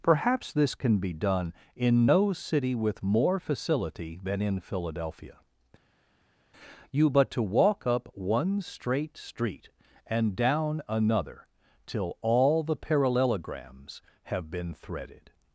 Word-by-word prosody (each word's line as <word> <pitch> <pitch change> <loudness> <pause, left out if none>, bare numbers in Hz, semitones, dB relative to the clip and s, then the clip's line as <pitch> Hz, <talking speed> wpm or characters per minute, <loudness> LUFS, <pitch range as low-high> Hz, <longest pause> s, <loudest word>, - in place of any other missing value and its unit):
Perhaps 235 +11 +2
this 150 -3 +3
can 115 -6 +2
be 95 -2 -3
done 90 0 -1 0.2
in 120 -1 +4
no 195 - +5
city 145 -7 -1
with 110 -4 -2
more 115 - +3
facility 90 - -3
than 100 +1 -2
in 100 -2 -1
Philadelphia; 85 -3 -7 1.5
you 150 +2 +4
but 140 0 +4
to 120 - -2
walk 125 - +3
up 120 0 0
one 115 - 0
straight 145 -3 -4
street, 115 -4 -6 0.4
and 110 -3 0
down 150 +6 +1
another, 110 -6 -1 0.4
till - - -4
all 130 +8 +4
the 155 0 -2
parallelograms 125 - -1 0.2
have 85 -4 -5
been 85 0 -6
threaded. - - -11
120 Hz, 125 wpm, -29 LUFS, 95-150 Hz, 1.5 s, no